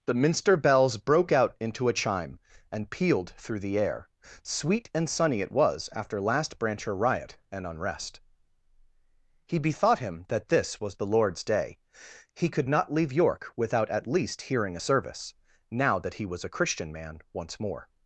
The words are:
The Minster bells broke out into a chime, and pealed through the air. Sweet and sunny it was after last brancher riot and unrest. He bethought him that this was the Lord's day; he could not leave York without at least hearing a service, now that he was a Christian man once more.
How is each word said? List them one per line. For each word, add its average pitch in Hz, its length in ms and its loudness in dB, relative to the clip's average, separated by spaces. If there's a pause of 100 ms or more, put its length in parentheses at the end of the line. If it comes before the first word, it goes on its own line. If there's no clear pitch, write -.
The 123 160 2
Minster 170 340 4
bells 131 400 6
broke 165 340 4
out 127 280 4
into 113 280 -2
a 120 60 4
chime, 85 460 -2 (320)
and 107 180 -6
pealed 123 480 0
through 110 220 -6
the 98 180 -2
air. 85 320 -2 (320)
Sweet - 540 -4
and 165 120 0
sunny 143 340 0
it - 100 -4
was 104 420 0
after 107 260 -6
last 120 380 -2
brancher 104 420 -4
riot 110 380 -2 (140)
and 95 160 -8
unrest. 82 520 -8 (1300)
He 170 120 -2
bethought 160 400 2
him 90 280 -8
that 113 220 -4
this 139 320 2
was 101 140 -6
the - 100 -4
Lord's 101 380 2
day; 101 340 -2 (560)
he 170 160 -2
could 139 200 -2
not 143 260 0
leave 156 180 0
York 135 460 0
without 113 340 0
at 107 160 -2
least 143 360 -2
hearing 104 340 -2
a 85 40 -10
service, - 540 -2 (380)
now 117 280 0
that 90 220 -6
he 104 60 -4
was 87 180 -8
a 87 80 -8
Christian 87 400 -4
man 80 280 -12 (120)
once 87 260 -10
more. 95 300 -8 (180)